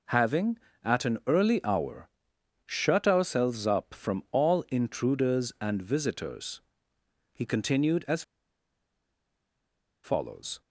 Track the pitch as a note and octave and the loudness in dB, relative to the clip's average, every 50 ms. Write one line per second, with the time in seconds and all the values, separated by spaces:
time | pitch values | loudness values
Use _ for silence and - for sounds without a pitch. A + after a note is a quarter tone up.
0 | _ - - B2 A#2+ A2 C3+ E3 G3+ A3+ A3+ - _ _ _ _ - A2 A#2+ B2 | _ 2 2 2 2 2 2 0 0 -2 -4 -4 _ _ _ _ 0 0 0 2
1 | - B2+ A2+ - _ B2+ D3 F#3 G3+ A3 A#3+ G#3+ - G#2+ G2+ F2 D2 C2 - C#2 | 2 0 -2 0 _ 2 2 4 4 2 2 0 0 0 0 0 0 -4 -8 -14
2 | - _ _ _ _ _ _ _ _ _ _ _ _ - - - - - D#3+ G3+ | -18 _ _ _ _ _ _ _ _ _ _ _ _ -10 -8 -2 0 2 2 4
3 | - G#3 F#3 F3+ F#3 - - B2+ B2 B2+ A#2+ A2 G#2 G#2+ G#2 F#2+ - _ - - | 4 4 4 4 2 0 0 0 0 0 0 -2 0 2 2 2 0 _ -20 -8
4 | - A2 G2 F#2+ - _ - C3 D3 D#3+ F3+ F3 - _ C3+ B2 A#2+ A2+ - - | -4 -4 -4 -4 -4 _ 0 2 2 2 2 0 0 _ 0 0 0 -2 -2 -2
5 | B2 B2 C#3 C3 C3+ B2+ B2+ B2+ B2 A#2 - _ G#2+ G#2 G#2 G2 F#2 F#2+ B2+ D#3 | 0 0 0 2 0 0 0 0 -2 -4 -8 _ -4 -2 -2 -4 -2 -2 -4 -2
6 | D3 B2+ F#2+ - E2 C#2+ A#1+ - - - - - _ _ _ _ _ _ _ _ | -2 -4 -4 -4 -8 -8 -10 -10 -12 -12 -14 -14 _ _ _ _ _ _ _ _
7 | _ _ _ _ _ _ _ - A#2+ - - A2+ G#2 - C#3 C3+ D3 D#3 E3 E3+ | _ _ _ _ _ _ _ -8 -4 -2 -2 -2 0 0 0 2 2 2 0 0
8 | - - D#3 E3 - _ _ _ _ _ _ _ _ _ _ _ _ _ _ _ | -2 -2 -4 -4 -4 _ _ _ _ _ _ _ _ _ _ _ _ _ _ _
9 | _ _ _ _ _ _ _ _ _ _ _ _ _ _ _ _ _ _ _ _ | _ _ _ _ _ _ _ _ _ _ _ _ _ _ _ _ _ _ _ _
10 | _ - - D#2+ B1+ A#1+ G1+ G1+ - - - - _ _ | _ -2 -2 -2 -2 -6 -12 -14 -12 -14 -14 -14 _ _